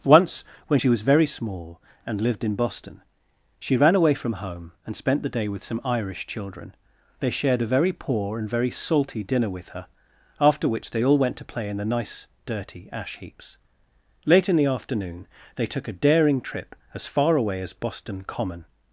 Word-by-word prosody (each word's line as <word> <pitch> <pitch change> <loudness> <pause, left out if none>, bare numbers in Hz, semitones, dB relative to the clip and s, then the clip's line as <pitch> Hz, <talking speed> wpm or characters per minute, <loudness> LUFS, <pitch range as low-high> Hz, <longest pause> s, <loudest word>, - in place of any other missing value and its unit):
Once, 155 +6 +7 0.2
when 145 -3 +4
she 130 -1 +4
was 120 -3 +3
very 145 +7 +5
small 90 - -8 0.2
and 105 -3 -4
lived 115 -1 -1
in 105 -1 0
Boston, 120 +3 -4 0.6
she 130 - +1
ran 155 +8 +7
away 165 -6 +6
from 120 -4 -3
home 85 -3 -9
and 110 - -7
spent 135 +3 0
the 140 - -2
day 110 -5 -2
with 100 -1 -6
some 115 0 -4
Irish 115 -7 -3
children. 100 -5 -9 0.4
They - - 0
shared 125 -4 +1
a - - -1
very 140 +10 +3
poor 110 -8 -3
and 110 -1 -4
very 120 +2 0
salty 140 -9 -1
dinner 120 +2 0
with 90 -2 -9
her, - - -10 0.5
after 150 0 +4
which 115 - -4
they 115 0 -1
all 140 +3 +6
went 130 -3 +1
to - - -11
play 110 -4 -6
in 100 0 -5
the 105 - -4
nice, 120 -1 -3 0.2
dirty, - - -8
ash - - -7
heaps. - - -15 0.7
Late 185 +4 +7
in 175 - +4
the 145 -2 +4
afternoon 100 -9 -4 0.3
they - - -1
took - - -5
a - - -5
daring 145 - +4
trip - - -8 0.2
as - - -6
far 150 +3 +3
away 105 -8 0
as 90 -2 -7
Boston 110 -4 -7
Common. 85 -3 -6
120 Hz, 195 wpm, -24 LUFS, 100-140 Hz, 0.7 s, Once